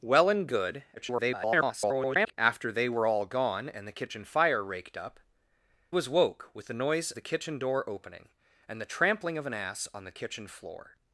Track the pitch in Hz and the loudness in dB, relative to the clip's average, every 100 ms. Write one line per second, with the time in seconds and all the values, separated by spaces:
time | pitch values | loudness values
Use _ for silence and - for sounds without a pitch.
0 | 117 139 180 208 156 117 90 139 - - | 6 6 8 4 2 0 0 -4 -14 -14
1 | - 123 120 120 110 117 131 - 104 131 | -2 0 0 0 2 4 2 2 0 2
2 | 135 147 - - 113 117 120 110 123 117 | 2 0 0 4 2 2 -4 0 0 2
3 | 110 107 101 127 127 95 135 104 104 - | 4 2 0 0 0 0 -6 -10 -14 -8
4 | 127 110 101 151 165 120 98 92 - - | -8 -8 -4 2 4 2 -2 -8 -8 -12
5 | 90 - _ _ _ _ _ _ _ 175 | -12 -14 _ _ _ _ _ _ _ -2
6 | 127 160 131 - - 107 - 117 135 160 | 2 4 4 2 -16 -16 -10 -4 0 0
7 | 160 - - 160 - 143 131 135 - 101 | -2 -10 -6 -6 -4 -4 -2 -2 -2 -8
8 | 92 90 - _ _ _ - 110 110 - | -10 -18 -20 _ _ _ -14 -10 -10 2
9 | 175 214 170 156 139 110 95 - - 101 | 2 2 -2 -4 -4 -4 -4 -6 -10 -10
10 | 92 - 117 - 101 - 87 82 - _ | -14 -10 -10 -8 -12 -14 -12 -12 -16 _
11 | _ | _